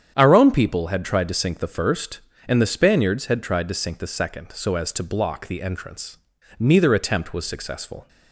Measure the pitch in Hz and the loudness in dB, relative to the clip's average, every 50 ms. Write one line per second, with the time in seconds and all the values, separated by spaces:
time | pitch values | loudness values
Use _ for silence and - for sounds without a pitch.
0 | _ _ _ - 135 139 170 214 277 277 - - 110 98 - 87 82 82 98 92 | _ _ _ 4 6 8 8 8 8 6 6 4 0 2 0 -4 -4 -2 -4 -4
1 | 90 - - 95 90 85 92 - - 92 82 - - 85 - - 82 107 151 - | -4 -2 0 0 0 -2 -4 -4 -4 -4 -4 -4 -6 -6 -4 -2 0 0 0 -2
2 | - - - - _ _ _ _ _ - 123 120 113 - - - 170 190 220 165 | -6 -12 -14 -20 _ _ _ _ _ 0 2 2 2 2 2 2 4 4 4 4
3 | 110 92 101 135 - - 123 117 98 - 95 87 85 85 95 - - 87 80 - | 2 0 0 -2 -2 -2 -2 -2 -2 -2 -2 -2 -2 -4 -6 -6 -6 -8 -8 -8
4 | 92 82 - - 87 82 - - - - - - - 107 90 85 82 - - - | -10 -10 -4 -6 -6 -6 -6 -14 -16 -16 -16 -6 -4 -2 -2 -2 -4 -6 -6 -8
5 | 90 85 98 104 107 85 73 - - - 95 80 87 95 90 - - 85 85 - | -6 -6 -4 -4 -2 -4 -4 -10 -10 -10 -10 -6 -6 -6 -6 -8 -10 -14 -14 -16
6 | - - - _ _ _ _ _ _ _ - - 110 131 165 190 175 147 113 95 | -16 -16 -18 _ _ _ _ _ _ _ -8 -2 2 4 6 6 6 6 4 2
7 | - - 110 87 82 - - 87 80 - - - - - - - - - - 101 | 2 0 -2 -2 -2 -4 -8 -8 -8 -8 -10 -12 -10 -12 -10 -12 -12 -14 -16 -18
8 | - _ _ _ _ _ | -18 _ _ _ _ _